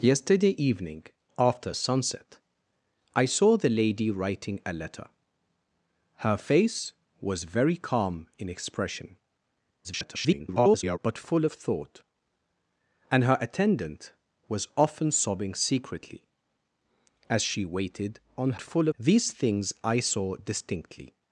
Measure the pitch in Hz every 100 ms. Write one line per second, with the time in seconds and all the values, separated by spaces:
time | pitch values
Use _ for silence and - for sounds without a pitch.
0 | 117 139 - 190 196 196 139 95 87 78
1 | - _ _ - 123 120 - - - 131
2 | 123 - - - _ _ _ _ _ _
3 | _ - 127 - 202 226 143 113 110 104
4 | 110 98 95 95 - 98 - 82 78 -
5 | - _ _ _ _ _ _ _ _ _
6 | _ _ 113 101 - 147 226 - - _
7 | _ _ 98 92 82 117 147 175 - 123
8 | 98 85 80 _ 92 87 - - 95 -
9 | - 92 _ _ _ _ _ _ - 92
10 | - - 131 196 - 95 123 - 92 87
11 | 117 - - 165 156 - - 87 73 -
12 | _ _ _ _ _ _ _ _ _ _
13 | _ 131 127 131 117 - 208 165 80 73
14 | - _ _ _ _ 107 - - 151 -
15 | 156 - - 95 98 92 - 135 - 85
16 | - - _ _ _ _ _ _ _ _
17 | _ _ _ 113 - - 92 92 95 -
18 | 104 110 _ - 131 113 - 165 156 -
19 | 117 226 - - 123 101 98 - 113 120
20 | - 110 95 92 101 104 - 90 - -
21 | 65 _ _